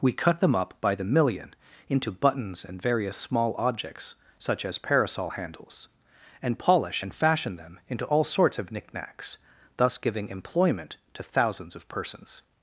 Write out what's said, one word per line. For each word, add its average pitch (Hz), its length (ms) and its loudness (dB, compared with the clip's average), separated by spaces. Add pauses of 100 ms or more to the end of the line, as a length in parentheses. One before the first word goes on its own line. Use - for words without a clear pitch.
We 131 100 4
cut 170 280 2
them 156 160 4
up 92 260 -2
by 101 140 2
the 95 80 -6
million 110 500 0 (340)
into 135 240 0
buttons 104 540 0
and 92 160 -10
various 113 360 0
small 117 400 0
objects, - 580 -4 (240)
such - 260 -2
as 92 120 -4
parasol 104 540 0
handles, - 560 -12 (540)
and 120 160 0
polish 123 460 2
and 101 120 -8
fashion 156 440 0
them 85 220 -16 (100)
into 120 160 -2
all 151 180 2
sorts 160 360 2
of 95 120 -6
knickknacks, - 680 -10 (400)
thus 123 200 4
giving 104 320 -2
employment 101 680 0 (180)
to - 80 -10
thousands 104 520 0
of - 140 -14
persons. - 540 -8 (200)